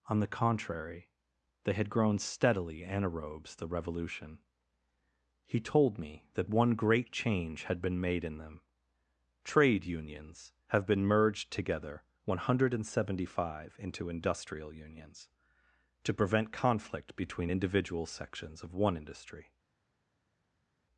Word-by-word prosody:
On 110 Hz, -1 st, +2 dB
the 105 Hz, -, +2 dB
contrary, 85 Hz, -7 st, -2 dB, 0.5 s
they 100 Hz, -, +1 dB
had 105 Hz, +1 st, -1 dB
grown 110 Hz, -1 st, +3 dB
steadily 85 Hz, -4 st, +1 dB
anaerobes 85 Hz, -5 st, -5 dB
the 85 Hz, -, -8 dB
revolution. 85 Hz, -2 st, -6 dB, 1.1 s
He 120 Hz, -, -1 dB
told 130 Hz, -, +4 dB
me 75 Hz, -2 st, -11 dB
that -, -, -2 dB
one 115 Hz, +2 st, +5 dB
great 115 Hz, +2 st, +3 dB
change 85 Hz, -9 st, -1 dB
had 90 Hz, -1 st, -3 dB
been 90 Hz, -1 st, -1 dB
made 90 Hz, -1 st, 0 dB
in 80 Hz, -3 st, -6 dB
them. 80 Hz, +1 st, -15 dB, 0.8 s
Trade 125 Hz, -, +6 dB
unions 80 Hz, -2 st, -10 dB
have 100 Hz, -3 st, +2 dB
been 100 Hz, -2 st, +4 dB
merged 105 Hz, 0 st, +4 dB
together -, -, -4 dB, 0.2 s
one -, -, 0 dB
hundred 125 Hz, -3 st, +2 dB
seventy 95 Hz, -5 st, -1 dB
five 75 Hz, -2 st, -8 dB
into 85 Hz, -, -7 dB
industrial 80 Hz, -2 st, -4 dB
unions, 80 Hz, 0 st, -18 dB, 0.7 s
to -, -, +1 dB
prevent 110 Hz, 0 st, +2 dB
conflict 120 Hz, -5 st, -1 dB
between 90 Hz, 0 st, -4 dB
individual 95 Hz, -2 st, 0 dB
sections 80 Hz, 0 st, -11 dB
of 85 Hz, -, -13 dB
one 100 Hz, 0 st, +2 dB
industry. 75 Hz, -3 st, -12 dB
90 Hz, 125 wpm, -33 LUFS, 80-110 Hz, 1.1 s, Trade